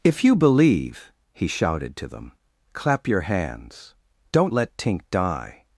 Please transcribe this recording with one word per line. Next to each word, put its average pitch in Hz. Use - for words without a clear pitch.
"If 165
you 254
believe," 131
he -
shouted 78
to 69
them, 58
"clap -
your 101
hands; 73
don't 170
let 120
Tink 95
die." 82